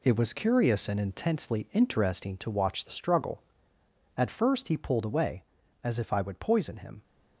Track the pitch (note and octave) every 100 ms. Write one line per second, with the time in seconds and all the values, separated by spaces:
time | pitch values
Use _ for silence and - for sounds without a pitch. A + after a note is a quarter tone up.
0 | C3+ A2 A2+ - A3 B3 D#3+ G#2 - G#2
1 | G2+ - E3+ D#3 - A2 - G#3 B3 -
2 | F#2+ F2+ G2+ F#2+ - G2+ G2 - - -
3 | - E3+ - - _ _ _ _ _ _
4 | _ - A#2+ - B3 C4+ - D#3+ - A#2+
5 | G#2+ C#3 B2 G2 _ _ _ _ B2 A#2
6 | A2+ G2+ F#2+ F#2+ - A3+ - G#2+ G2+ A2
7 | _ _ _ _